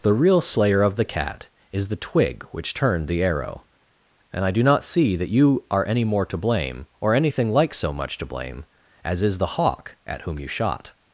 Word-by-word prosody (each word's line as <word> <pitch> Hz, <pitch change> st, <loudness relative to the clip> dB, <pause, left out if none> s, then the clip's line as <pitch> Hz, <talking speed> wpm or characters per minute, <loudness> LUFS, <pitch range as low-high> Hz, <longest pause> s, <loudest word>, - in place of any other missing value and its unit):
The 105 Hz, -1 st, +4 dB
real 175 Hz, -, +5 dB
slayer 105 Hz, -7 st, +4 dB
of 100 Hz, -1 st, +2 dB
the -, -, 0 dB
cat -, -, -6 dB, 0.2 s
is 100 Hz, 0 st, -3 dB
the 105 Hz, -, -3 dB
twig -, -, -1 dB
which -, -, -6 dB
turned 80 Hz, -4 st, 0 dB
the 85 Hz, 0 st, -2 dB
arrow, 90 Hz, -6 st, -3 dB, 0.7 s
and 95 Hz, +2 st, -3 dB
I 95 Hz, -, +1 dB
do 115 Hz, -, +1 dB
not 140 Hz, +3 st, +4 dB
see 155 Hz, -, +4 dB
that 90 Hz, +1 st, -4 dB
you 135 Hz, +4 st, +4 dB
are 100 Hz, 0 st, +1 dB
any 115 Hz, +3 st, 0 dB
more 105 Hz, -3 st, 0 dB
to 95 Hz, -, -6 dB
blame, 70 Hz, -, -2 dB, 0.2 s
or 110 Hz, +1 st, +2 dB
anything 135 Hz, -5 st, +1 dB
like 150 Hz, +5 st, +3 dB
so 85 Hz, -, +1 dB
much 70 Hz, -2 st, -6 dB
to -, -, -7 dB
blame, 65 Hz, 0 st, -10 dB, 0.4 s
as 90 Hz, +3 st, -2 dB
is 100 Hz, -3 st, +1 dB
the 95 Hz, -, -3 dB
hawk -, -, -2 dB
at -, -, -8 dB
whom 80 Hz, -4 st, -7 dB
you 70 Hz, -, -10 dB
shot." -, -, -4 dB
100 Hz, 215 wpm, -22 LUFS, 85-115 Hz, 0.7 s, real